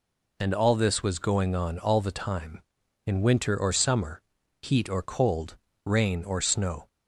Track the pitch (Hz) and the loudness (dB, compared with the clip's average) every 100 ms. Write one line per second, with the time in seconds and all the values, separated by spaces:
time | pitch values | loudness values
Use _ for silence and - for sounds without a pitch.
0 | _ _ _ _ 98 98 117 113 110 - | _ _ _ _ -2 4 4 4 2 2
1 | 104 90 - 101 92 90 87 87 104 110 | -2 -2 0 2 2 0 -2 -2 0 2
2 | 98 - - 92 80 82 _ _ _ _ | 0 -6 -6 -6 -8 -16 _ _ _ _
3 | - 95 110 123 - 101 95 - - 123 | -4 0 4 2 2 0 0 0 2 0
4 | 78 82 _ _ _ _ - 131 101 95 | -2 -10 _ _ _ _ 0 0 0 -6
5 | - - 123 80 80 - _ _ - 107 | -6 0 0 0 -6 -14 _ _ 0 2
6 | 107 87 95 92 - - 95 80 - _ | 2 -2 -2 -2 0 0 -2 -6 -14 _